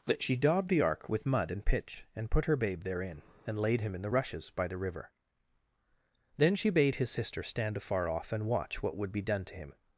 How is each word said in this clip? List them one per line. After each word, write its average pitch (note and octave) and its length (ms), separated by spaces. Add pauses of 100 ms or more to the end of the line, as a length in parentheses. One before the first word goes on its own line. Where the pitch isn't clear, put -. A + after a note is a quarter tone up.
That - 180
she C3 120
daubed E3 340
the F3 120
ark D#2+ 280
with - 160
mud G#2+ 260
and G2 140
pitch - 400 (100)
and A2+ 160
put D3+ 140
her D#3 100
babe G2 280
therein, F2+ 380 (240)
and G#2+ 140
laid A2 220
him G#2 140
in F2+ 60
the G#2 80
rushes A2 440
by F#2 160
the F2+ 100
river. F2+ 340 (1300)
Then E3 180
she G#3+ 140
bade D3 280
his B2+ 140
sister - 320
stand G#2+ 340
afar F#2 320
off E2 220
and G#2+ 160
watch A2 340
what F#2+ 140
would G2 160
be G#2 100
done G2+ 240
to - 100
him. D2+ 200 (220)